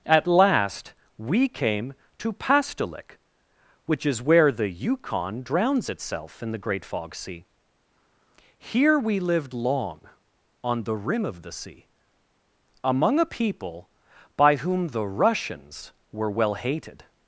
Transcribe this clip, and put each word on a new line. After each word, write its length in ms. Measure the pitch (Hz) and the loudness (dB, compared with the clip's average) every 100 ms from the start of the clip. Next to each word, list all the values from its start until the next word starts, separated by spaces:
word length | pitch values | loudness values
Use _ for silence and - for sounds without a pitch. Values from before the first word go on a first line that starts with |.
"At 220 | - 160 180 | 4 4 6
last 640 | 175 196 135 101 - - _ _ - | 6 6 4 0 -6 -16 _ _ -10
we 300 | 110 208 262 | -2 0 0
came 460 | - 123 104 123 135 _ _ | 0 0 0 -4 -12 _ _
to 160 | 226 | -8
Pastolik, 840 | 214 - 285 277 - 95 78 - - _ _ _ _ _ _ | -6 2 2 2 -6 -6 -6 -16 -20 _ _ _ _ _ _
which 200 | - 156 | -4 0
is 160 | 147 117 | 0 0
where 300 | 127 165 147 | 4 6 6
the 180 | 117 104 | 4 -4
Yukon 720 | 87 117 262 - 98 90 113 | -2 -4 -4 -2 -2 -2 -6
drowns 460 | 127 156 233 277 151 | -2 0 2 0 -2
itself 540 | 95 - 85 80 - | -8 -6 -8 -8 -10
in 100 | 113 | -8
the 60 | 110 | -6
Great 260 | 110 98 | -4 -4
Fog 300 | - 92 82 | -4 -8 -8
Sea. 320 | - - 85 - _ _ _ _ _ _ _ _ _ _ _ | -12 -12 -14 -16 _ _ _ _ _ _ _ _ _ _ _
Here 400 | - 240 294 302 | -4 2 4 4
we 220 | 220 196 | 2 0
lived 340 | 180 170 139 | 0 0 -2
long, 540 | 123 120 139 98 80 - _ _ _ _ _ | -4 -2 0 -4 -8 -18 _ _ _ _ _
on 220 | 123 117 | -4 -2
the 120 | 107 110 | -2 -4
rim 280 | 101 233 | -2 -2
of 180 | 175 87 | -4 -6
the 100 | 85 | -14
sea, 360 | - 95 71 _ _ _ _ _ _ _ _ _ _ | -14 -14 -18 _ _ _ _ _ _ _ _ _ _
among 340 | 131 131 165 294 | -2 2 2 2
a 80 | |
people 680 | 330 - 226 - 90 82 - _ _ - - - | 0 0 -2 -2 -10 -12 -18 _ _ -20 -14 4
by 200 | 147 143 | 4 4
whom 320 | 156 185 175 | 0 -2 -2
the 180 | 117 104 | -2 -4
Russians 840 | 98 202 220 - 78 69 - - _ _ | 2 2 2 -6 -12 -14 -18 -18 _ _
were 180 | 107 107 | -4 -2
well 240 | 101 107 | 2 0
hated. 500 | 98 123 151 - 73 - _ | 0 -4 -4 -8 -20 -20 _